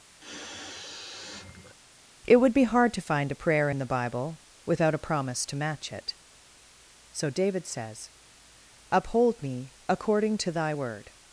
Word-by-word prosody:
It 240 Hz, -, +10 dB
would 260 Hz, 0 st, +5 dB
be 275 Hz, -, +7 dB
hard 240 Hz, -1 st, +4 dB
to 190 Hz, -, -4 dB
find 145 Hz, -4 st, -1 dB
a -, -, -6 dB
prayer 150 Hz, -3 st, +2 dB
in 140 Hz, -1 st, -2 dB
the 135 Hz, -, -3 dB
Bible 125 Hz, +5 st, -3 dB, 0.2 s
without 160 Hz, -2 st, +2 dB
a 155 Hz, -, -4 dB
promise 135 Hz, -6 st, -1 dB
to 140 Hz, -, -7 dB
match 150 Hz, 0 st, -4 dB
it; -, -, -7 dB, 1.0 s
so 155 Hz, -, -2 dB
David 185 Hz, +3 st, -1 dB
says, 110 Hz, -, -9 dB, 0.8 s
"Uphold 230 Hz, +5 st, +3 dB
me, 130 Hz, -1 st, -8 dB
according 210 Hz, +3 st, +1 dB
to 180 Hz, -3 st, -1 dB
Thy 160 Hz, -2 st, -1 dB
word." 130 Hz, -8 st, -6 dB
155 Hz, 140 wpm, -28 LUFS, 135-195 Hz, 1.0 s, It